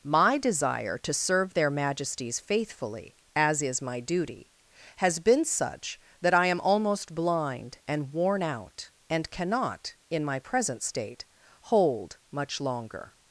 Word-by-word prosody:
My 155 Hz, -, +5 dB
desire 225 Hz, -, 0 dB
to 155 Hz, -, -4 dB
serve 185 Hz, +4 st, +2 dB
their 155 Hz, -4 st, +4 dB
Majesties 140 Hz, -3 st, -2 dB
faithfully, 205 Hz, -, -4 dB, 0.2 s
as 150 Hz, 0 st, +4 dB
is 130 Hz, -2 st, -1 dB
my 125 Hz, -2 st, -6 dB
duty, 170 Hz, +6 st, -4 dB, 0.4 s
has 180 Hz, -2 st, +3 dB
been 235 Hz, -, +6 dB
such 320 Hz, -, -2 dB, 0.2 s
that 175 Hz, 0 st, +3 dB
I 180 Hz, 0 st, +7 dB
am 175 Hz, -1 st, +2 dB
almost 205 Hz, -2 st, +2 dB
blind 155 Hz, -7 st, -2 dB
and 145 Hz, -1 st, -4 dB
worn 185 Hz, +4 st, +1 dB
out, 160 Hz, -4 st, -6 dB, 0.2 s
and 160 Hz, -1 st, 0 dB
cannot, 245 Hz, -, -3 dB
in 165 Hz, -2 st, -1 dB
my 140 Hz, -2 st, -2 dB
present 135 Hz, -, -1 dB
state, -, -, -5 dB, 0.4 s
hold -, -, +2 dB
much 145 Hz, 0 st, -4 dB
longer." 120 Hz, -5 st, -6 dB
160 Hz, 140 wpm, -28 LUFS, 140-190 Hz, 0.4 s, I